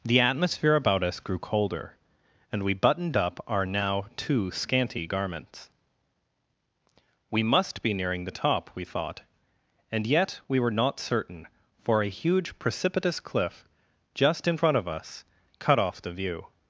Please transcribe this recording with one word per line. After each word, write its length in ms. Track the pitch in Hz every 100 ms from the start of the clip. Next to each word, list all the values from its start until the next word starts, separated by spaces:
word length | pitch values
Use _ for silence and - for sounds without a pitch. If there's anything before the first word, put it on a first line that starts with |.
The 160 | 113 123
atmosphere 560 | 123 131 175 - 156
about 280 | 151 123 98
us 160 | 90 -
grew 180 | - 90
colder, 580 | - 107 104 85 - _ _ _ _ _ _
and 120 | 104
we 100 | 98
buttoned 420 | 98 123 156 175
up 240 | 110 90 -
our 220 | - 104
now 400 | 92 101 101 98 101
too 340 | - - 135 92
scanty 580 | - - 131 123 - 82
garments. 640 | 98 95 85 - - - _ _ _ _ _ _ _ _ _ _ _ _ _ _ _ _
We 100 | 110
must 400 | 110 147 190 -
be 120 | 113
nearing 300 | 98 92 90
the 60 | 90
top, 400 | - 151 104 - -
we 80 |
thought, 380 | 90 92 80 - _ _ _ _ _ _ _
and 160 | 110 107
yet 340 | 151 185 - -
we 140 | 131
were 100 | 120
not 300 | 107 127 -
certain, 480 | - 117 - 87 80 _ _ _
for 200 | - 110
a 60 | 104
huge, 520 | 95 165 185 170 -
precipitous 580 | 117 - 185 185 180 -
cliff, 480 | - 120 87 - _ _ _ _ _
just 320 | - 139 165 175
in 100 |
front 220 | 165 160 135
of 100 | 90
us, 380 | 78 - - - _ _ _
cut 200 | - 131
off 220 | 95 -
the 100 | 90
view. 360 | 87 95 82 - _